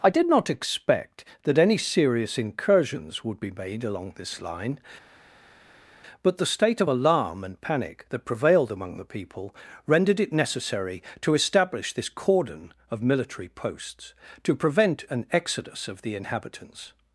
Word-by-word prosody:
I - - +9
did 340 +1 +4
not 305 - +5
expect - - -1 0.2
that 145 0 +1
any 195 +7 +7
serious 120 - +1
incursions 110 - +1
would 110 -4 -6
be 105 - -7
made 95 +5 -9
along 95 -5 -6
this - - -8
line, 105 - -7 1.4
but 185 0 +2
the 180 - +1
state 220 0 +2
of 200 - +3
alarm 130 - +2
and 95 -2 -12
panic - - -4
that - - -7
prevailed 125 +2 +4
among 95 -3 -9
the - - -12
people - - -12 0.3
rendered 190 +7 +5
it 195 - -1
necessary 100 - -1 0.2
to 155 - +2
establish 185 +5 +2
this - - -4
cordon 85 - -1 0.2
of 115 -2 -6
military 125 -7 -1
posts - - -10 0.3
to - - +2
prevent 160 +1 +2
an 125 -5 -5
exodus 175 -1 -2
of 95 - -12
the 110 -3 -5
inhabitants. 100 -1 -9
125 Hz, 150 wpm, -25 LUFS, -, 1.4 s, I